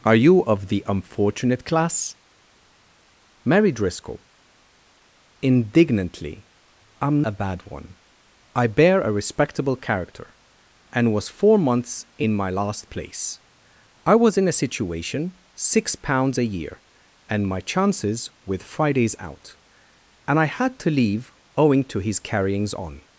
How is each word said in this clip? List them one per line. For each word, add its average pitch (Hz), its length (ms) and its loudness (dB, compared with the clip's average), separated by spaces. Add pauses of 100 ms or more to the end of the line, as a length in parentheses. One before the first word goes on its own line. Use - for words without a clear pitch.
Are 110 120 6
you 156 300 8
of 101 240 0
the 101 180 -2
unfortunate 104 760 -2
class? - 520 -2 (1300)
MARY 190 260 4
DRISCOLL: - 540 -6 (1160)
(Indignantly.) 120 1040 0 (520)
I'm 147 260 0
a 110 80 -4
bad 95 320 -6
one. 87 320 -16 (580)
I 123 120 0
bear 170 340 4
a 107 100 0
respectable 131 640 -2
character - 600 -6 (580)
and 117 200 2
was 104 140 -2
four 214 320 4
months 123 460 0 (120)
in 110 160 0
my 98 180 -2
last 101 380 -4
place. - 520 -10 (680)
I 180 80 6
was 226 220 4
in 190 100 2
a 180 140 0
situation, 123 720 -6 (240)
six - 400 0
pounds 131 420 0
a 123 60 2
year 92 340 -6 (500)
and 104 160 0
my 95 140 -2
chances 120 720 -2 (140)
with 95 260 -6
Fridays 135 480 0
out - 380 -16 (680)
and 151 140 2
I 156 60 2
had 254 340 -4
to 170 120 -2
leave 120 420 0 (240)
owing 143 280 4
to - 140 -6
his 98 220 -4
carryings 98 520 -2
on. 78 320 -12 (140)